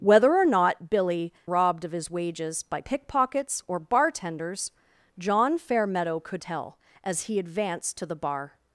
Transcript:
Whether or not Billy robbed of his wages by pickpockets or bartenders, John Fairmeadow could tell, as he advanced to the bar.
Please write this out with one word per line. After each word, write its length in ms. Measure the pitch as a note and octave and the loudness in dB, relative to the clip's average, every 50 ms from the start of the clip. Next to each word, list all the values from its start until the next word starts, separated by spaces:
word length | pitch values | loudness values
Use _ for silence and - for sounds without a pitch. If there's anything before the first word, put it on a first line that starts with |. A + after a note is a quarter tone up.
Whether 320 | F#3+ G3 G#3 A3 A3 C#4 E4 | 8 8 8 8 8 6 6
or 120 | F#4+ F#4+ | 6 4
not 440 | E4 A3+ F#3 F3 F3+ - - F#3 D#3+ | 4 4 4 4 2 2 -2 -4 0
Billy 420 | - G3+ F#3 F3+ F3 E3+ E3+ E3+ _ _ _ | 0 0 2 0 0 -2 -4 -6 _ _ _
robbed 420 | - F3 F3+ F3+ F3+ E3+ D#3+ E3+ | -2 0 2 2 2 2 -2 -6
of 60 | E3 | -6
his 180 | E3 E3+ D#3 - | -6 -6 -6 -6
wages 520 | F3 F3 F3 E3+ E3 - D#3+ D#3+ D#3+ - | -6 -4 -4 -4 -6 -6 -8 -6 -6 -8
by 200 | - _ D3+ D3+ | -8 _ -8 -8
pickpockets 840 | - - C4 C#4+ _ - - C#4 B3+ B3+ - C#4 C#4 - - - _ | -4 -6 -6 -6 _ -2 0 0 0 2 0 -4 -4 -4 -8 -10 _
or 100 | - F3+ | -6 -6
bartenders, 920 | F3 D#3+ _ A#3+ B3+ D4 E4 - - - E3+ E3 D3+ E3 E3+ F#3+ G3 - - _ _ _ _ _ _ _ _ _ | -6 -2 _ 2 2 2 2 0 -4 -8 -8 -6 -6 -8 -8 -8 -8 -10 -10 _ _ _ _ _ _ _ _ _
John 440 | - F3 G3+ G3+ G#3+ A#3+ C#4 E4 E4 | -6 -2 2 4 4 4 4 2 -2
Fairmeadow 580 | - - B3 A3+ G#3+ G3 F#3 F3+ F3 E3+ D#3+ | -2 0 0 0 2 2 0 -2 0 -2 -4
could 240 | E3 _ - F#3+ F3 | -4 _ -8 -10 -10
tell, 380 | - - E3 D3+ B2+ - - _ _ _ _ _ _ | -8 -6 -6 -6 -6 -10 -14 _ _ _ _ _ _
as 200 | G3 F3+ - - | -4 -4 -4 -4
he 140 | - A3 | -2 -2
advanced 640 | G3 F3+ E3+ E3 G3+ G#3+ F#3+ E3+ - - - - - | -2 -2 -2 -4 -2 -2 -2 -4 -4 -6 -8 -6 -8
to 80 | F#3 | -8
the 80 | D#3 E3+ | -8 -6
bar. 400 | D3 - C#3+ C#3+ C#3 C#3 C#3+ _ _ _ _ | -4 -4 -4 -4 -4 -6 -10 _ _ _ _